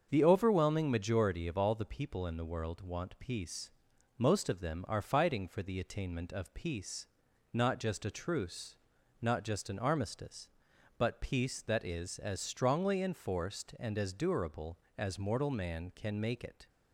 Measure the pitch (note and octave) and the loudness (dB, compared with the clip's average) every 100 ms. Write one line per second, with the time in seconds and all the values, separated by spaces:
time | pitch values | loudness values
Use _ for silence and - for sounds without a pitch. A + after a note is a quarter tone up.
0 | _ C#3+ D3+ F#3+ A#3 G3 D3+ D#3 D#3 A#2 | _ 6 8 8 8 6 6 4 4 2
1 | G2+ A2+ G#2 E2+ E2+ E2+ G2+ A2 - - | 4 4 4 2 -2 2 2 2 -4 -4
2 | C#3+ F#2+ F2 E2 D#2+ E2+ D#2+ E2+ F#2+ F2 | -4 -2 -4 -4 -4 -4 -4 -6 -6 -4
3 | F2 - - A#2+ E2+ - - _ _ _ | -6 -10 -6 -4 -4 -8 -12 _ _ _
4 | _ - B2 G3+ - F#2 E2+ E2 F#2 G#2+ | _ 2 4 4 2 -2 -4 -6 -2 -2
5 | - C#3 E3+ A#2+ F#2 - F#2+ F#2 F2+ - | 2 2 2 0 -4 -6 -4 -6 -6 -6
6 | F#2 E2+ E2+ G2 F2+ - E3+ A#2+ - - | -4 -4 -6 -6 -8 -6 -6 -6 -6 -10
7 | - _ _ _ _ A#2 A#2+ A2+ A2+ G#2 | -12 _ _ _ _ 0 0 0 -2 -2
8 | G#2 - - E3 F#2 - - - _ _ | -4 -4 -2 -2 -2 -8 -14 -18 _ _
9 | _ _ A#2 A2+ A2 G#2 - G2 B2 D#3 | _ _ 0 0 0 -4 -4 -2 0 0
10 | A2 - - - - _ _ _ _ _ | -2 -6 -14 -14 -18 _ _ _ _ _
11 | A#2 - - C3 C3 - - A2 F#2 E2+ | 0 0 -2 0 0 -4 -2 -2 0 -6
12 | F2 - G#2 F#2+ - - B2+ D3 G3 G3 | -6 -6 -6 -4 -6 0 2 4 2 0
13 | F#3 - - F#2 F2+ - - - A2+ G#2 | -2 -4 -2 -2 -2 -6 -14 -6 -2 0
14 | G2 F#2 F3 D#3+ E2 - D#2+ E2 _ - | -2 0 0 0 -2 -4 -10 -10 _ -4
15 | G2+ F#2 G2+ A#2+ D3 B2 F2 E2 F2+ - | -4 -2 0 0 0 0 -2 -4 -6 -6
16 | A2 G#2 A2 B2 - - - _ _ | -4 -2 -2 -2 -8 -14 -20 _ _